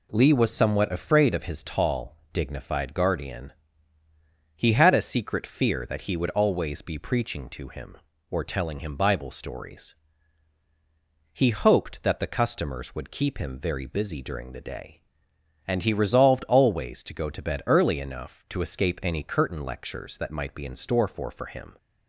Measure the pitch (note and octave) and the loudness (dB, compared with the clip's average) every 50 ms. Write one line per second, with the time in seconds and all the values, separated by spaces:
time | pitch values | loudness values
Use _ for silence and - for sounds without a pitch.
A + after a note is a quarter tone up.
0 | _ _ - G#2+ B2+ D3+ D3+ B2 A#2 A2 - - A#2+ G#2+ G#2+ G2+ G#2 - F2+ - | _ _ 4 6 6 6 8 6 4 2 4 4 4 4 6 4 2 2 0 -8
1 | - - D3+ D3+ D3+ A#2 F2 E2 - - D#2+ - - - - - F2+ D#2+ C#2+ B1+ | 0 4 4 6 6 4 2 0 -4 -4 -6 -6 -6 -4 0 0 2 2 0 -2
2 | A#1 G#1+ - _ _ _ - F2 D#2 C#2 C#2+ C2+ - - D#2 C#2 C#2+ B1+ - - | -6 -10 -16 _ _ _ -2 -2 -2 -2 -6 -10 -6 -4 -4 -4 -4 -4 -2 0
3 | F2+ F#2+ F#2 D2 C#2+ C2+ A#1+ A#1+ B1 C#2+ - _ _ _ _ _ _ _ _ _ | 2 2 2 0 -4 -10 -10 -12 -14 -16 -18 _ _ _ _ _ _ _ _ _
4 | _ _ _ _ _ _ _ _ _ _ _ _ - A#2 G#2+ A#2+ D#3 F3+ D#3+ A2 | _ _ _ _ _ _ _ _ _ _ _ _ 2 2 6 6 6 6 6 4
5 | - - - B2 G2+ - - - - - - - C3 A#2 D#2+ B1+ B1 - C#2 D2 | 0 0 -2 -4 -2 -2 -4 -4 -4 -8 -4 -2 0 0 0 -2 -4 -6 -8 -8
6 | - - F2+ E2 E2+ F2 - G#2 G#2+ G#2 F#2 F2 E2 D2+ C#2+ - - - D#2+ C#2+ | -4 -4 -2 -2 -2 -2 2 2 2 2 2 0 -2 -2 -4 -6 -6 -6 -8 -8
7 | - - B2 A#2+ A#2 - - D2+ C2 A#1 - - C#2 B1+ - - A1+ G1+ G1+ - | -4 -2 -2 -2 -2 -2 -6 -8 -8 -10 -10 -12 -12 -12 -10 -12 -14 -14 -16 -20
8 | _ _ _ _ _ _ F#2+ E2+ D2+ - - G2+ F2 E2 D2+ C#2 D#2 D2+ C#2+ C#2 | _ _ _ _ _ _ -4 -4 -2 -2 -2 -2 -2 -2 -4 -6 -6 -8 -2 2
9 | F#2+ G2+ G2+ E2 C#2+ C2 - - - C#2+ B1 A#1+ G1+ G1+ - - - - - _ | 2 2 2 2 -2 -10 -10 -8 -10 -8 -8 -8 -10 -12 -12 -12 -12 -12 -12 _
10 | _ _ _ _ _ _ _ _ _ _ _ _ _ _ _ _ _ _ _ _ | _ _ _ _ _ _ _ _ _ _ _ _ _ _ _ _ _ _ _ _
11 | _ _ _ _ _ _ _ - C3+ B2 A2 - - G#3+ F#3 G#2+ - - - - | _ _ _ _ _ _ _ 2 2 2 2 4 6 6 6 6 4 -2 -14 -2
12 | - G2+ F2+ - - - - - A#2+ - - - E2 C#2+ C2 B1 B1 - - D#2+ | 0 0 0 0 -4 -6 0 0 0 0 0 -4 -4 -6 -4 -8 -10 -8 -8 -8
13 | C#2 - - - C#3 C#3+ - - E2+ C2+ C2 C2 - E2+ D2+ C2+ C2+ C2+ - G2 | -8 -8 -4 -2 -2 -2 -2 -4 -6 -6 -6 -4 -4 -4 -2 -2 -6 -4 -4 -2
14 | G#2+ G2+ F2 C#2 B1+ - C2+ A#1+ B1 B1+ B1+ B1 - B1 C2 G#1 G1+ - - _ | -2 -2 -4 -6 -6 -6 -8 -8 -8 -10 -12 -12 -10 -10 -10 -10 -12 -14 -20 _
15 | _ _ _ _ _ _ _ _ _ _ _ _ _ - F#2+ F#2 E2+ A2 G#2+ G2+ | _ _ _ _ _ _ _ _ _ _ _ _ _ -4 -2 0 2 2 2 2
16 | G#2+ F#2+ A2+ B2+ C3+ C3+ C3 B2 - - A#2+ C3+ C#3 A#2 F2+ D2 C2 A#1+ B1 - | 2 4 6 6 8 6 6 2 0 4 6 6 6 6 4 0 -6 -6 -8 -8
17 | - - - - D#2+ D2+ - - C#2+ D#2+ D2 C2+ - - C3+ F3 F#3 B2 E2 C#2+ | -8 -8 -6 -4 -6 -4 -6 -6 -4 -4 -4 -4 0 2 4 4 4 2 0 -2
18 | C#2 C#2 C2 B1+ B1+ - - _ _ _ - F2+ E2+ - - - G2 F2+ F2 - | -4 -8 -8 -10 -10 -12 -16 _ _ _ -4 -4 -2 -2 0 0 0 0 0 0
19 | - F2+ E2 D#2 C#2+ - - - D3+ - F2+ D#2 C#2+ C2 A#1+ - - - - B1+ | -2 -2 -2 -2 -4 -2 0 0 0 0 -2 -6 -6 -6 -8 -8 -8 -8 -8 -8
20 | - - - - D#2+ - D2+ D2+ C#2+ C2+ _ - C#2+ C2 B1+ - - - B2 A#2+ | -10 -10 -8 -8 -6 -6 -4 -6 -6 -6 _ -8 -8 -8 -6 -8 -4 0 2 2
21 | A2 - - - C#2 A#1+ - - B1 - - - - - - _ _ _ _ _ | 2 0 -2 -8 -8 -8 -8 -10 -12 -10 -10 -12 -12 -14 -20 _ _ _ _ _
22 | _ | _